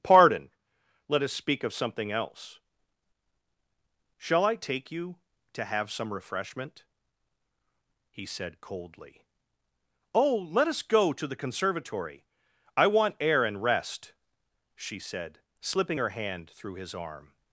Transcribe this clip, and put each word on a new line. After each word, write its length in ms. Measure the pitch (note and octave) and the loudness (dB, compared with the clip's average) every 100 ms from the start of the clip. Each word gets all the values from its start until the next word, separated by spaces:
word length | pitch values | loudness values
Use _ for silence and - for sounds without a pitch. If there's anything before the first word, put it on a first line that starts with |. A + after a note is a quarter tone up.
"Pardon. 460 | - F#3 E3+ F#2 - _ _ _ _ _ - | 10 10 10 6 -6 _ _ _ _ _ -2
Let 140 | C#3+ | 0
us 100 | C3+ | 0
speak 320 | - - C#3+ | -2 -4 -2
of 120 | A#2+ | -2
something 360 | - A#2+ - G#2 | -2 -4 -4 -4
else. 480 | A2 G2+ - - - _ _ _ _ _ _ _ _ _ _ _ _ _ _ _ _ | -4 -4 -10 -20 -20 _ _ _ _ _ _ _ _ _ _ _ _ _ _ _ _
Shall 260 | - E3 | 2 4
I 120 | G3+ | 4
take 360 | A3+ - C3 - | -2 -4 -6 -6
you 260 | D#3+ F3+ F3 _ _ _ | -8 -8 -12 _ _ _
to 120 | - | -10
have 260 | G#2 G#2+ G#2+ | -4 -4 -4
some 200 | - A2 | -6 -4
refreshment?" 720 | G2 - F#2+ G2+ - C3 - _ _ _ _ _ _ _ _ _ _ _ _ _ | -6 -6 -8 -6 -10 -12 -14 _ _ _ _ _ _ _ _ _ _ _ _ _
he 160 | - | -16
said 360 | F#2+ - F2+ D#2 | -12 -10 -10 -12
coldly. 640 | - F#2+ F2 D#2+ D2 - _ _ _ _ _ _ _ _ _ | -12 -12 -12 -18 -20 -20 _ _ _ _ _ _ _ _ _
"Oh, 200 | A3 C#4+ | 2 4
let 320 | A#3 E3+ F#3 D#4 | 2 0 2 2
us 140 | C4+ | 0
go 320 | - A3 F#3 | 2 4 4
to 140 | C#3 D3 | 0 -6
the 80 | |
conservatory. 920 | C3+ C3 - F#3+ E3+ - G#2 D#2+ C#2+ _ _ _ _ _ | -6 -6 -2 -2 -2 -6 -6 -6 -10 _ _ _ _ _
I 120 | - F3+ | 2 4
want 280 | G#3+ G#3+ - | 4 2 0
air 260 | D3+ D3 | 2 2
and 160 | A2+ G2+ | 2 0
rest," 540 | A#2 G#2+ - - - _ _ _ _ _ _ | 0 0 -2 -14 -16 _ _ _ _ _ _
she 220 | _ - G2 | _ -12 -12
said, 440 | - F#2+ E2 - _ _ | -8 -8 -8 -12 _ _
slipping 400 | - F#3+ F3+ D3+ | -4 -2 -2 -2
her 140 | A2+ | -4
hand 380 | A2+ G2+ F2+ E2 | -4 -6 -8 -12
through 260 | - G#2+ | -14 -12
his 200 | F#2 F2+ | -10 -10
arm. 400 | F#2 E2 D2 D2 _ _ | -10 -10 -12 -18 _ _